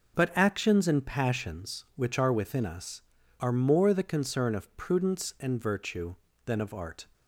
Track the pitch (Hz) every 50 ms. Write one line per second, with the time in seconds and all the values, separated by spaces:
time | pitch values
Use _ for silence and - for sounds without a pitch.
0 | _ _ _ - 170 - - 175 190 202 196 - - 220 208 202 190 175 151 143
1 | 131 - - 143 131 127 127 127 - - 78 85 98 - - - - _ _ -
2 | 127 120 - - 131 131 123 110 101 - - 135 113 85 80 90 - - - -
3 | _ _ _ _ _ _ _ _ - 123 123 123 127 135 147 170 190 208 202 190
4 | 190 - - 151 135 - - 135 123 117 110 98 - _ _ - - - 180 180
5 | 185 190 190 - - - - _ - 127 127 117 - 110 101 95 - - - 90
6 | 85 87 92 _ _ _ _ _ _ - 113 107 107 101 - 101 87 82 - -
7 | - _ _ _ _